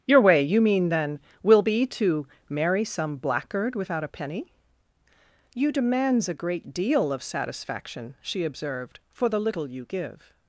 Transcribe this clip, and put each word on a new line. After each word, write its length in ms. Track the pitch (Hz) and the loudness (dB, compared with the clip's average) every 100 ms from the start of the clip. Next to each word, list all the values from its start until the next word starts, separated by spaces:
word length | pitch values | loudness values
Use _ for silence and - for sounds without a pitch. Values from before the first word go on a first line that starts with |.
"Your 160 | - 277 | 6 6
way, 200 | 196 160 | 8 6
you 200 | 143 214 | 4 4
mean 280 | 220 196 175 | 4 4 2
then, 300 | 165 147 147 _ _ | 0 -2 -6 _ _
will 180 | 185 214 | 6 6
be 240 | 196 220 254 | 6 0 -2
to 400 | - 202 156 143 _ _ | 0 0 0 -4 _ _
marry 340 | 147 165 190 | -2 0 0
some 340 | 220 - 156 143 | -2 -4 -4 -4
blackguard 580 | 139 123 - 196 226 | -2 -4 -4 -4 -4
without 280 | 240 190 165 | -4 -4 -6
a 40 | 151 | -6
penny?" 460 | - 143 180 359 _ _ _ _ _ _ _ _ _ _ | -8 -8 -8 -10 _ _ _ _ _ _ _ _ _ _
"You 180 | 240 285 | -2 -2
demands 560 | 285 240 254 269 247 185 | 0 0 0 2 0 0
a 60 | |
great 380 | 170 170 175 - | -4 -4 -6 -6
deal 400 | 151 202 294 156 | -4 0 0 0
of 100 | 131 | -4
satisfaction," 920 | - 151 120 - - 113 - - 117 - | -6 -6 -6 -8 -10 -10 -10 -14 -14 -14
she 220 | - 196 | -10 -6
observed, 560 | 165 135 151 131 127 - _ | -6 -6 -8 -8 -12 -16 _
"for 180 | _ 240 | _ -2
the 120 | 214 | 0
little 280 | 214 185 143 | -2 -4 -8
you 160 | 127 | -10
give." 480 | 123 190 139 104 - _ | -8 -8 -8 -12 -20 _